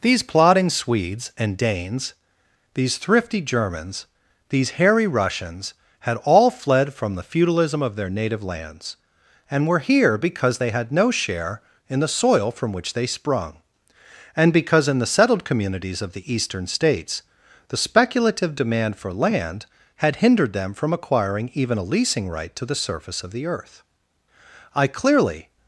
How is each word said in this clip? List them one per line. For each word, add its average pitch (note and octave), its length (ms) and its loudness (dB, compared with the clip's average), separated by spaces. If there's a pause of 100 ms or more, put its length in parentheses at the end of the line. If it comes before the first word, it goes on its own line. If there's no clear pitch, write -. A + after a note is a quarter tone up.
These A#3+ 220 2
plodding F3 480 6
Swedes G#2+ 680 -2
and G#2 200 -2
Danes, G#2 580 -4 (580)
these C3 240 -2
thrifty A3+ 420 0
Germans, G2+ 680 -4 (420)
these C3 220 0
hairy G#3+ 360 2
Russians F#2+ 680 -4 (280)
had A#2 220 -4
all G3+ 260 6
fled C#3 440 2
from G#2 220 -4
the F2+ 80 -8
feudalism E3 600 0
of A2+ 120 -4
their G2+ 140 -4
native G#2+ 340 -4
lands D#2+ 540 -10 (520)
and C#3+ 180 0
were F3 120 2
here A3+ 380 4
because B2+ 420 0
they A#2+ 140 -2
had A#2 200 -4
no G3 200 2
share F2 500 -6 (280)
in C3 100 -2
the D3+ 80 0
soil B2+ 440 2
from A2+ 200 -6
which F#2 220 -8
they A#2+ 140 -4
sprung, F#2 500 -4 (760)
and D#3+ 180 4
because D#3 340 4
in C3+ 120 2
the A#2 80 0
settled G#3+ 360 4
communities F#2+ 600 -4
of F#2 100 -8
the G2+ 200 -8
eastern F#2+ 340 -4
states, - 560 -2 (460)
the - 80 -4
speculative A3 800 0
demand A2+ 400 -2
for - 160 -8
land G2 540 -2 (320)
had D3+ 200 0
hindered G#3+ 360 4
them G2 200 -4
from D#3 200 -2
acquiring A2+ 640 -2
even B2 240 -2
a F#2+ 40 -4
leasing A2+ 460 -2
right D#2+ 260 -8
to - 100 -8
the C#3 100 -6
surface - 480 -8
of F#2 80 -12
the B2+ 160 -8
earth. - 360 -10 (880)
I C#3 140 4
clearly D#3 640 0 (180)